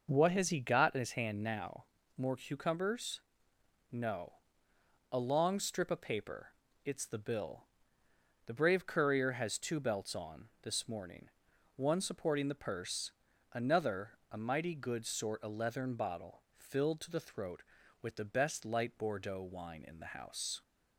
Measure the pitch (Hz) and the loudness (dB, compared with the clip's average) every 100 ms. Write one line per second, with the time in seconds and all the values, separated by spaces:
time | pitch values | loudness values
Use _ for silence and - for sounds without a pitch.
0 | - 139 165 190 180 156 120 123 147 135 | 4 6 8 6 2 0 4 6 6 4
1 | 117 - 110 104 110 107 87 - - _ | -2 -2 -2 0 0 -2 -4 -10 -16 _
2 | _ - 131 127 - 143 170 165 190 240 | _ -4 -2 -2 -6 -4 -2 0 -2 -2
3 | - - _ _ _ _ _ _ _ 120 | -6 -10 _ _ _ _ _ _ _ -4
4 | 117 92 87 - _ _ _ _ _ _ | -2 -2 -6 -14 _ _ _ _ _ _
5 | _ 127 123 147 175 196 - - 175 170 | _ -2 2 4 4 2 -2 0 0 -2
6 | - 110 - 57 - _ _ _ - 139 | 0 -2 -2 -10 -10 _ _ _ -6 -4
7 | - 110 107 110 82 55 - _ _ _ | -4 -4 -2 -2 -2 -8 -16 _ _ _
8 | _ _ _ _ - 117 160 185 - - | _ _ _ _ -12 2 4 4 2 2
9 | 143 139 131 123 110 - - 156 127 101 | 4 4 2 0 -2 -2 -2 0 2 0
10 | - 101 85 78 110 _ 110 - - 110 | -2 -6 -6 -10 -16 _ -4 -4 -2 -6
11 | 87 - - _ _ _ _ - 135 175 | -6 -12 -18 _ _ _ _ -2 2 2
12 | - 185 165 147 139 143 - 92 92 - | 0 0 2 2 2 0 -4 -4 -4 -6
13 | - _ _ _ _ 123 123 170 135 95 | -6 _ _ _ _ -2 4 4 4 0
14 | 104 - _ 107 113 147 175 156 123 117 | -6 -14 _ -6 0 0 0 -4 -2 -2
15 | 110 - 110 107 110 107 113 123 127 117 | -2 -2 -2 -2 -4 0 -2 0 -4 0
16 | 104 87 85 - _ _ - 135 147 160 | -2 -2 -8 -16 _ _ -4 2 2 0
17 | - 165 - - 92 85 - - - _ | -4 -6 -4 -6 -6 -6 -14 -20 -20 _
18 | 113 - 104 127 151 - 113 117 113 - | -8 -4 -2 2 2 0 0 0 0 -2
19 | 110 101 98 95 92 90 85 80 - 82 | -2 -2 -4 -6 -6 -8 -8 -10 -12 -12
20 | 80 - 57 - - - _ _ _ | -12 -10 -10 -6 -6 -6 _ _ _